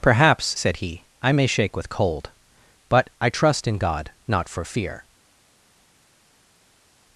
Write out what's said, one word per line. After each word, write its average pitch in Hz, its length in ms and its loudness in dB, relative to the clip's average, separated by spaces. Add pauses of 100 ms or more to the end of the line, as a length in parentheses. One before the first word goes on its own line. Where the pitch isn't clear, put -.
"Perhaps," 135 560 4
said 87 200 -2
he, 87 260 -10 (180)
"I 131 120 2
may 139 120 4
shake 107 300 0
with - 140 -8
cold; 82 420 -2 (580)
but, 123 200 4 (120)
I 120 80 2
trust 151 380 0
in 107 120 -2
God, 80 340 -4 (160)
not 92 180 0
for - 160 -8
fear." - 440 -8 (2000)